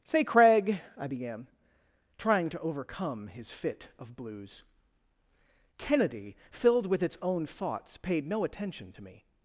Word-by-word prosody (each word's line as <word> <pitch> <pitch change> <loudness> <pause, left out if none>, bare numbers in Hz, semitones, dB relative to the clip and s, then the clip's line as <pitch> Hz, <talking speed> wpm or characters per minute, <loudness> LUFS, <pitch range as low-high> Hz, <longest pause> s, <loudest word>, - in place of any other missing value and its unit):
"Say, 315 -1 +2
Craig," 220 -6 +7 0.2
I 140 - -7
began, 125 -3 -8 0.7
trying 200 -7 +2
to 170 - -9
overcome 140 - -6
his 115 +1 -13
fit - - -7
of 120 -1 -17
blues. 105 -5 -13 1.1
Kennedy, 115 - 0
filled 240 -2 +3
with 190 -1 0
its 170 - -2
own 180 -3 -2
thoughts, 185 +5 -7
paid 165 -5 -2
no 210 +6 -2
attention 180 - -7
to 100 - -19
me. 95 -1 -21
165 Hz, 140 wpm, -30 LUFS, -, 1.1 s, Craig